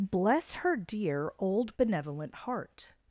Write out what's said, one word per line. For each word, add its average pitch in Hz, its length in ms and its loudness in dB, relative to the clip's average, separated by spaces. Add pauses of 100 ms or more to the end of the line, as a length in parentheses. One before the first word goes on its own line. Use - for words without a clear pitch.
Bless 185 540 2
her 349 200 2
dear 170 640 -2
old 196 400 0
benevolent 151 560 0
heart - 540 -8 (220)